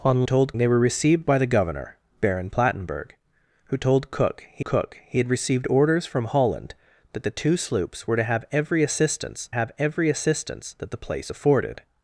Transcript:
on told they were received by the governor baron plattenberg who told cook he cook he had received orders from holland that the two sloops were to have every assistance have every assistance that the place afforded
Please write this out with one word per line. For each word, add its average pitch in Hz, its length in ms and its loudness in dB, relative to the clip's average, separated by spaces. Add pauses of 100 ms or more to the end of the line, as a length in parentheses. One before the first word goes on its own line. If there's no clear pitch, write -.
on 127 220 4
told 131 340 2
they 120 100 2
were 120 120 4
received 151 460 2
by 139 120 2
the 131 100 2
governor 85 500 -2 (220)
baron 92 300 0
plattenberg 98 600 -2 (560)
who 135 100 -4
told 135 340 2
cook - 400 -2
he - 140 -10
cook - 400 -2
he - 140 -2
had 123 100 0
received 127 400 0
orders 151 380 2
from 120 200 -4
holland 113 480 0 (380)
that - 120 -8
the 127 60 -2
two 165 260 0
sloops - 500 -4
were 117 100 0
to 113 80 0
have 113 280 -2
every 151 300 0
assistance - 680 -2
have 117 280 -2
every 151 300 0
assistance - 720 -2
that - 120 -10
the - 60 -8
place - 340 -8
afforded 127 520 0 (220)